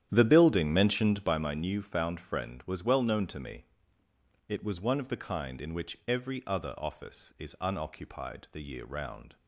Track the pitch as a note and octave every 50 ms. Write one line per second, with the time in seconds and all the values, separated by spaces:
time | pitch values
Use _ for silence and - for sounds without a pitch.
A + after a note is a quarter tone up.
0 | _ _ G2+ A2+ A2+ A2+ D3 E3 E3+ D#3+ A2 F#2 D#2 D2+ D#2 F#2 G2+ G#2 - -
1 | A2+ G#2+ G#2 G2+ - F2 D#2+ D#2 D#2 D2+ D2 D2+ E2 F#2 G2 G#2 G2 - - F2
2 | E2 E2+ F2 F2 - - - C#2 A#1 A#1 A#1+ B1+ - - F#2 F2 F2 A2+ C3 C3+
3 | B2 A2+ A2 G#2+ G2 E2+ - - B1+ A1+ G#1+ - _ _ _ _ _ _ _ _
4 | _ _ _ _ _ _ _ _ _ - G#2+ - - G#2 G2 F2 F#2+ A#2 C3 C#3+
5 | C3 - C3 - - - F#2+ E2 C#2+ C2 C2 B1+ D2+ D#2 E2 E2+ E2 - - _
6 | _ - B2 B2+ B2 B2+ C3+ B2+ - - G2 F#2 D2+ C#2 - - D2 D2+ - -
7 | - - - - - - _ _ D#2+ D2 - _ F2 F#2+ G2 E2 D#2 D2 - -
8 | - - - - C2 B1+ A1+ - - _ _ D#2+ D2+ C#2+ C2 B1 A1+ A#1+ C#2 D2
9 | D2 A#1+ G#1 G#1+ A1+ - - _ _